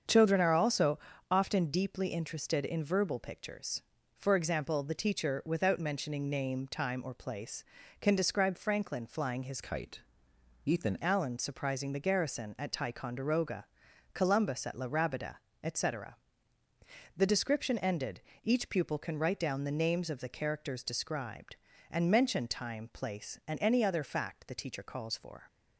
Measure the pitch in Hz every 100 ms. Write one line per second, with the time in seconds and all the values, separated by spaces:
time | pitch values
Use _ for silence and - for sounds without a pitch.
0 | - 226 214 196 170 160 226 - 151 147
1 | - - _ 185 196 196 165 165 190 -
2 | 190 170 160 156 - 151 143 165 143 185
3 | 196 123 - - - - - - _ _
4 | _ _ 202 190 160 160 139 151 143 160
5 | 208 - 147 139 160 160 190 - 156 143
6 | - 147 143 143 135 131 135 - 131 127
7 | 131 123 - 104 113 - - - - -
8 | 208 196 185 - 190 180 - 208 202 131
9 | 117 - 139 123 131 131 - 67 - -
10 | - _ _ _ - - - 175 214 190
11 | 170 196 139 120 - - 139 131 139 139
12 | 185 190 156 - 107 - 147 - 131 -
13 | 127 123 135 160 156 104 - _ - -
14 | _ - 185 208 202 160 - - 127 151
15 | 160 131 104 - _ _ 160 - 160 113
16 | - - _ _ _ _ _ _ - -
17 | - - 190 208 - 285 - 233 185 175
18 | 123 90 - - - 247 - 185 160 151
19 | - 151 160 196 156 139 143 151 165 170
20 | 160 139 123 - 151 151 - 127 - 120
21 | - 151 117 - - - _ - - 165
22 | 170 220 262 160 117 - 120 113 113 -
23 | 120 104 - - - 156 214 247 208 170
24 | 143 160 110 - - 127 131 - - 131
25 | 113 - - - - _ _